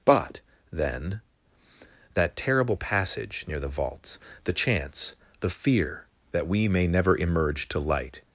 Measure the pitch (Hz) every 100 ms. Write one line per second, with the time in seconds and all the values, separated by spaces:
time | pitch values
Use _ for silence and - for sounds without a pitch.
0 | - 135 67 - _ _ _ 80 73 64
1 | 80 104 _ _ _ _ _ - - _
2 | _ - 85 - - 131 123 104 - 101
3 | 92 - 55 - - 76 69 69 67 -
4 | - - - - - 82 - 98 69 -
5 | - - _ _ 92 - 143 123 73 80
6 | - _ _ 87 78 104 107 92 87 90
7 | 90 90 85 82 78 76 - - 73 71
8 | 64 - _